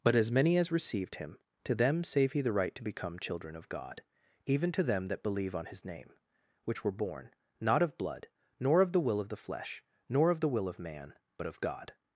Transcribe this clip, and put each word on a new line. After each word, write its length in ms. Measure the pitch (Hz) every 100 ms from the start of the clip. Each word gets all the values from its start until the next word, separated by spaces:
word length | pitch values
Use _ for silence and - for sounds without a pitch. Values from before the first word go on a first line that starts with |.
But 120 | 123
as 160 | 117 110
many 260 | 123 156 175
as 140 | 175
received 440 | 165 - 101 92
Him, 220 | - 76 - _ _
to 120 | -
them 280 | 113 123 165
save 280 | 170 139 135
He 100 | 147
the 120 | 127
right 200 | 101 92
to 100 | -
become 360 | 110 - 90 87
children 360 | - 87 80
of 140 | 82 -
God, 320 | 80 65 - _ _ _ _
even 260 | - 143 175
to 120 | 175
them 240 | 147 98 92
that 160 | 95
believe 300 | 107 101 95
on 140 | 90 82
His 180 | 92
Name: 280 | 95 80 60 _ _ _ _ _
which 180 | - 113
were 80 | 104
born 380 | 98 101 71 65 _ _ _
not 240 | 110 131
of 160 | 165 -
blood, 280 | 87 65 - _ _ _
nor 220 | 127 170
of 120 | 185
the 80 | 175
will 180 | 135 104
of 100 | 101
the 80 | 104
flesh, 460 | - 73 - - _ _ _
nor 220 | 131 165
of 80 | 160
the 100 | 160
will 180 | 120 95
of 120 | 85
man, 340 | 85 76 71 - _ -
but 80 |
of 160 | 82 -
God. 320 | 87 67 - - _